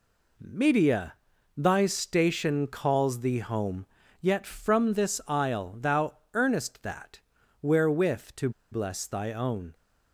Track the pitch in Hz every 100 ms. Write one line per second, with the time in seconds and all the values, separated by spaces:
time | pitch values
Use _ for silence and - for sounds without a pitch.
0 | _ _ _ _ 87 135 294 247 151 110
1 | 82 - _ _ _ - 180 190 196 -
2 | - 175 170 165 165 147 139 - 143 139
3 | 139 123 127 123 104 113 101 92 98 _
4 | _ _ 180 190 - - - 220 233 208
5 | 196 - - 147 135 113 90 110 147 147
6 | 156 - _ 226 262 202 - - 104 -
7 | - - _ _ _ _ 143 156 160 151
8 | 185 113 - - 135 - _ 113 98 95
9 | - 101 107 113 127 107 87 - _ _
10 | _